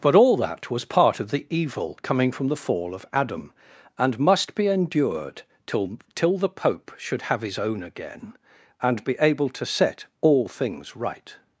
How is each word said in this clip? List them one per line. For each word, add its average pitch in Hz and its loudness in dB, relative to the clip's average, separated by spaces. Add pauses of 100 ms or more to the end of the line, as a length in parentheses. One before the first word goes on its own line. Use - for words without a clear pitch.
But 143 4
all 233 8
that 85 -4
was 120 -4
part 135 4
of 107 -6
the 143 -4
evil 151 -4
coming 127 2
from 131 -4
the 143 0
fall 90 -4
of 95 -14
Adam, 98 -4 (460)
and 127 0
must 175 2
be 208 0
endured 143 -2 (240)
till, 101 -4 (160)
till 175 0
the 185 0
Pope - -2
should - -6
have 120 -2
his 107 -6
own 107 -2
again, - -14 (480)
and 123 0
be 127 -2
able 147 2
to - -8
set - 0 (160)
all 139 4
things 82 -6
right. 104 -8 (240)